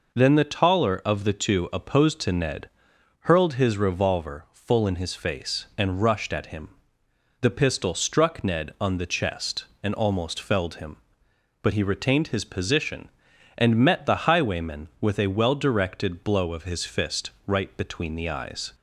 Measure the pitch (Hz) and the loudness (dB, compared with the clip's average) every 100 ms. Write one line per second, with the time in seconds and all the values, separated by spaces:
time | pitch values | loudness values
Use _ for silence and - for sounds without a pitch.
0 | _ 117 131 151 147 - 170 190 117 92 | _ 4 6 6 2 2 2 4 0 0
1 | - 104 101 98 - 95 87 92 - 139 | 0 0 0 -2 0 0 0 -6 0 2
2 | 156 - - 87 80 71 - _ _ _ | 2 0 -2 0 -2 -6 -14 _ _ _
3 | _ _ - 175 180 127 127 101 101 90 | _ _ 2 4 4 2 2 2 0 2
4 | 98 90 73 71 - _ - 117 104 90 | 2 2 -4 -12 -16 _ 2 2 2 -2
5 | 90 - 90 69 - - - - 98 92 | -4 -6 -6 -6 -6 -8 -8 -2 -2 2
6 | 113 104 - 76 - 80 78 _ _ _ | 2 0 -4 -6 -8 -14 -14 _ _ _
7 | _ _ _ _ 120 - 135 - 98 80 | _ _ _ _ -2 2 0 0 -4 -2
8 | - - 160 - 101 82 76 - 101 92 | -2 2 2 0 -4 -4 -6 -4 -2 -2
9 | 87 - 85 - - - - _ 101 104 | -4 -4 -4 -4 -8 -8 -12 _ -6 -2
10 | 107 98 82 - - 101 85 - 78 - | 0 0 -4 -8 -2 -2 -2 -8 -14 -14
11 | _ _ _ _ _ _ 113 101 98 95 | _ _ _ _ _ _ -2 0 0 0
12 | - 139 156 110 - - 92 151 - 78 | 0 0 0 -4 -6 -6 -2 -2 -2 -10
13 | 82 _ _ _ _ - 117 113 139 185 | -16 _ _ _ _ 0 2 6 4 4
14 | - 101 - 170 123 87 82 73 78 _ | 0 0 2 2 2 -2 -4 -8 -14 _
15 | 107 101 98 98 113 143 143 110 92 - | -2 2 0 2 2 2 0 2 0 -2
16 | 98 87 - 101 87 82 92 87 - - | -6 -4 0 0 0 -6 -6 -8 -4 -4
17 | 76 - - _ - 98 95 - 95 - | -2 -6 -10 _ -2 -2 -2 -8 -8 -6
18 | 85 80 82 71 - - - _ | -6 -4 -6 -6 -8 -12 -12 _